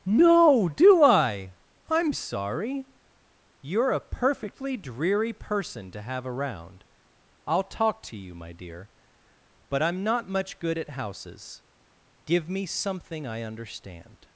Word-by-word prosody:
"No! 305 - +7
Do 345 - +7
I? 120 - +4 0.4
I'm 320 -2 +1
sorry." 240 - -5 0.7
"You're 215 - 0
a - - 0
perfectly 265 0 -3
dreary 195 - -2
person 200 - -6
to 105 - -11
have 130 +3 -7
around." 120 -9 -8 0.6
"I'll 190 - +1
talk 220 +3 -2
to 110 - -11
you, 95 -3 -13
my 85 0 -14
dear. 85 +3 -15 0.8
But 140 +2 0
I'm 175 +3 -1
not 230 +2 -1
much 190 0 -4
good 165 -2 -3
at 160 - -6
houses. 105 -8 -11 0.6
Give 170 0 0
me 195 +1 -4
something 170 -5 -5
I 115 0 -7
understand." 110 -6 -13
170 Hz, 130 wpm, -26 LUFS, -, 0.8 s, No